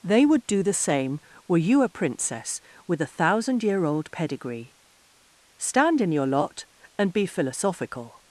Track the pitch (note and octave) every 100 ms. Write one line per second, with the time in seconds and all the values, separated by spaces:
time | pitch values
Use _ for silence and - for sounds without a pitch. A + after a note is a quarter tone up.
0 | F3 A3 D4 D4+ - G3+ F#3+ - - C#3+
1 | C3+ D3 - - - E3+ E3 C#4 B3 -
2 | D#3+ A2+ - A#2 - - - - - E3
3 | D3+ - E3 G#3+ A#3 B3+ G#3+ G3 D#3+ D3+
4 | D3+ - D#3 C3+ B2+ A#2 A#2 _ _ _
5 | _ _ _ _ _ _ - B3+ D#4 D#4
6 | G3 D3+ C3+ C3+ D3 - - _ - -
7 | G3+ G#3 F#3+ - C3+ - G3+ F3+ A#2+ C3
8 | A#2 - _